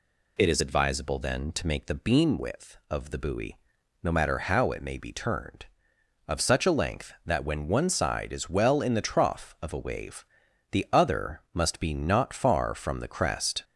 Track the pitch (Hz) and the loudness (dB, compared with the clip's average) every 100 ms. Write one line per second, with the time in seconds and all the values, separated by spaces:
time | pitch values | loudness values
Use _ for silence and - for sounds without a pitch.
0 | _ _ _ - 90 76 71 71 69 69 | _ _ _ 2 4 4 2 2 2 0
1 | 67 69 67 64 73 - 85 71 - 76 | -4 -4 -2 -4 -4 -4 -2 -2 -2 -4
2 | - 131 165 87 60 - - - _ 71 | 4 4 4 0 -4 -10 -16 -20 _ -6
3 | 67 69 76 58 53 - _ _ _ _ | -4 -6 -4 -4 -8 -12 _ _ _ _
4 | 90 82 71 65 - 101 107 60 71 65 | 0 2 2 0 2 2 2 -2 -6 -8
5 | 58 - 120 85 - - - _ _ _ | -8 -6 -4 -4 -6 -18 -20 _ _ _
6 | _ _ - 73 - 131 190 143 69 52 | _ _ -6 -2 2 4 4 2 0 -4
7 | - - - 80 73 73 73 110 180 - | -14 -14 -4 -2 0 -4 0 2 2 0
8 | 76 57 53 69 - 87 117 143 117 113 | 0 -2 -6 -8 -2 2 4 4 2 0
9 | - - 127 - - - 82 71 64 53 | 0 2 2 0 -14 -12 -8 -6 -6 -6
10 | 52 - _ _ _ _ _ 98 - 143 | -8 -16 _ _ _ _ _ -2 4 4
11 | 160 62 50 80 _ 92 82 - 82 71 | 4 0 -4 -10 _ 0 0 0 -4 -2
12 | 76 107 - - 131 78 57 - - 65 | 2 2 2 0 2 2 0 -4 -6 -6
13 | 60 - 64 53 - - - | -8 -2 -2 0 -4 -4 -8